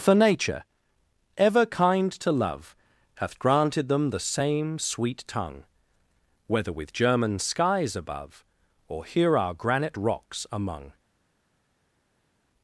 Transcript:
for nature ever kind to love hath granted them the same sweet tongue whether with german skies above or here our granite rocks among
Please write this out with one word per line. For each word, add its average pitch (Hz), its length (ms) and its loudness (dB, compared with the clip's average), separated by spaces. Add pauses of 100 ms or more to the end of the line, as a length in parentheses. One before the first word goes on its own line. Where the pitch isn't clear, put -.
for 196 140 6
nature 202 480 2 (720)
ever 214 300 4
kind 190 440 2
to - 200 -4
love 87 440 -4 (420)
hath - 200 -6
granted 147 500 2
them 143 220 0
the 104 100 -4
same 151 600 -4
sweet - 480 -4
tongue 76 360 -6 (840)
whether 104 240 0
with 78 200 -8
german 117 460 2
skies 175 580 -2
above 73 480 -12 (440)
or 78 180 -8
here 170 320 2
our 90 160 0
granite 127 460 -2
rocks - 560 -4
among 82 400 -8 (1700)